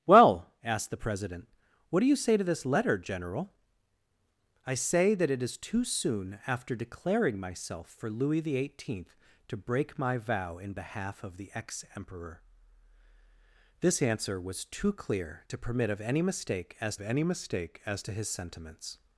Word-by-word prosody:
"'"Well," - - +11
asked - - -1
the - - -6
president, 100 -5 -5 0.4
"what 170 - +4
do 245 - +4
you 290 +2 +8
say 245 -5 +5
to 200 - +1
this 170 -5 -1
letter, 130 -4 +4
general?" 95 - -6 1.1
"'"I 130 - -1
say 175 - +5
that 165 -7 +2
it 130 -2 0
is 125 0 -3
too 230 - 0
soon 100 - -1
after 125 0 -2
declaring 175 - 0
myself 90 -2 -8
for 115 - -8
Louis 135 +8 +1
the 160 -4 -2
Eighteenth. 130 - -5 0.3
to - - -7
break 125 - -2
my 125 -2 +1
vow 100 -8 -3
in 100 +2 -9
behalf 100 +3 -8
of 95 -4 -11
the 100 -2 -13
ex - - -7
emperor." 85 -4 -12 1.4
This 180 +1 +4
answer 105 -4 +1
was 95 +1 -6
too 205 +1 0
clear 90 - -5
to - - -6
permit 120 -2 -1
of 105 - -2
any 125 +10 +1
mistake 185 - -2
as 110 -3 -3
any 115 +10 0
mistake 175 - -3
as 100 -3 -4
to 110 - -7
his 105 -1 -3
sentiments. 80 -2 -8
115 Hz, 165 wpm, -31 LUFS, 95-160 Hz, 1.4 s, Well